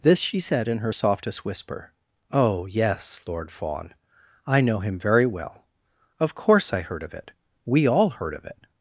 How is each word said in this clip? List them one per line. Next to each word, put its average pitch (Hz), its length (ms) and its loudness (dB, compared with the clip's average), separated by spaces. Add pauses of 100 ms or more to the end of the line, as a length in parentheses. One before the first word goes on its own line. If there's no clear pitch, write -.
This 175 180 4
she - 200 -2
said 123 280 -2
in 113 120 -2
her 110 140 -2
softest - 540 0
whisper. - 480 -6 (380)
"Oh, 104 360 2
yes; 101 600 -2
Lord 82 240 -8
Fawn. 78 440 -8 (520)
I 135 140 4
know 113 200 2
him 95 180 -4
very 113 280 4
well. 87 400 -8 (540)
Of 156 140 0
course - 380 4
I 92 100 -4
heard 82 220 -8
of 78 100 -12
it. - 180 -14 (340)
We 139 220 2
all 160 240 4
heard 80 240 -8
of - 100 -16
it." - 220 -16 (140)